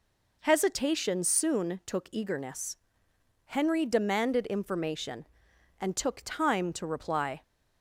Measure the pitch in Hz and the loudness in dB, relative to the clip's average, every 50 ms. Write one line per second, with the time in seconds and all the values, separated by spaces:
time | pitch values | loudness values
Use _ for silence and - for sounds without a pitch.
0 | _ _ _ _ _ _ _ _ - 302 311 311 - 359 - - 247 285 320 - | _ _ _ _ _ _ _ _ 4 4 6 6 6 2 2 0 0 0 0 0
1 | - 208 180 185 180 - - - 311 320 294 214 175 170 180 190 _ - - 185 | 0 0 0 2 0 2 2 2 2 2 2 2 2 0 -2 -4 _ -4 -4 -4
2 | 180 - - 214 220 190 175 139 139 127 143 - - - - _ _ _ _ _ | -4 -4 -6 -6 -4 -2 -4 -4 -4 -8 -8 -8 -8 -8 -10 _ _ _ _ _
3 | _ _ _ _ _ _ _ _ _ - - 269 285 320 330 320 320 233 220 220 | _ _ _ _ _ _ _ _ _ -4 -2 0 2 2 2 2 2 2 2 2
4 | 208 202 196 214 226 254 254 247 202 - 202 202 196 - 196 170 160 156 156 - | 4 2 2 2 2 2 0 0 0 0 -2 -2 -2 -2 -2 -2 0 -2 -4 -4
5 | - 156 123 117 139 _ _ _ _ _ _ _ _ _ _ _ 190 190 180 - | -6 -8 -8 -10 -12 _ _ _ _ _ _ _ _ _ _ _ -6 -4 -4 0
6 | - 262 - - - - - - 311 302 233 185 180 175 170 - 180 160 156 151 | -2 -2 -2 -2 -12 -10 -4 0 2 2 2 2 0 -2 -2 -4 -4 -4 -6 -6
7 | - - 160 151 143 139 131 - _ _ _ _ _ _ _ _ | -2 -2 0 0 0 -2 -4 -8 _ _ _ _ _ _ _ _